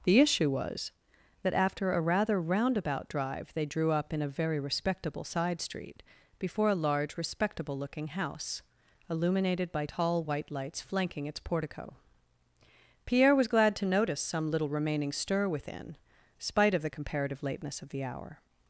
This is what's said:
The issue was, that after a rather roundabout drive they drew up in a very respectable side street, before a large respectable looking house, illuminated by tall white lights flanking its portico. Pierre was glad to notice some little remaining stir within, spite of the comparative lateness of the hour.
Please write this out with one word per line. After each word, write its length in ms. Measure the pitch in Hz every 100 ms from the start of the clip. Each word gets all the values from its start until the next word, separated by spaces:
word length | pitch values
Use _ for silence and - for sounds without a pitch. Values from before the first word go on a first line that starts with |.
The 160 | - 214
issue 300 | 294 - 151
was, 420 | 131 82 - - _ _ _ _ _
that 100 | 185
after 360 | - 190 - 190
a 100 | 180
rather 380 | 160 180 214 202
roundabout 680 | 165 190 247 226 160 135 -
drive 420 | 151 131 139 -
they 100 | -
drew 260 | 151 160 160
up 220 | 156 -
in 80 | 156
a 60 | 143
very 320 | 135 160 156
respectable 640 | 139 - 190 185 151 -
side 380 | - 170 175 175
street, 420 | - - - - - - _ _
before 320 | 180 - 214
a 60 |
large 420 | 190 151 147 147 -
respectable 600 | 165 - 214 - 143 139
looking 300 | 139 - 151
house, 540 | 165 156 156 - - _ _ _ _ -
illuminated 640 | 165 175 190 190 180 180
by 160 | 151 147
tall 360 | - 170 170
white 280 | 156 147 -
lights 320 | 143 135 -
flanking 440 | - 190 180 - 143
its 140 | -
portico. 540 | - 165 151 - - - _ _ _ _ _ _ _ - _ _ -
Pierre 300 | 247 262 277
was 120 | 233
glad 280 | 226 214 208
to 100 | 190
notice 360 | 190 220 151
some 280 | - 165 156
little 200 | 160 151
remaining 420 | 147 151 151 143
stir 360 | - - 196 202
within, 480 | 147 - - - - _ _ _ _
spite 340 | - - 208
of 80 | 180
the 80 | 151
comparative 540 | - 143 147 143 139
lateness 380 | 139 - 143 -
of 80 | 143
the 140 | 139
hour. 360 | 131 127 - 151 _ _